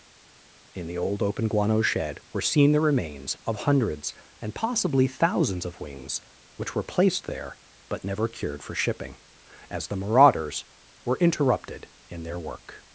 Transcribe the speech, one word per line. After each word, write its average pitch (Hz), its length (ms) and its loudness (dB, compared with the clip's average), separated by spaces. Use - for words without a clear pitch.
In 87 140 -8
the 87 120 -4
old 98 220 -2
open 107 280 0
guano 107 320 2
shed 80 400 -2
were 98 80 -2
seen 147 300 4
the 151 100 4
remains 92 640 -2
of 110 180 -4
hundreds 110 520 0
and 107 140 -6
possibly 139 540 0
thousands 151 560 0
of 87 160 -8
wings 67 400 -10
which - 220 -6
were 101 60 0
placed - 440 2
there 69 300 -8
but 95 160 -4
never 98 240 0
cured - 340 -6
for 92 120 -10
shipping, - 420 -4
as 87 200 -6
the 101 80 -4
marauders 101 680 4
were 123 140 0
interrupted 139 680 0
in 82 140 -8
their 85 160 -6
work. - 560 -12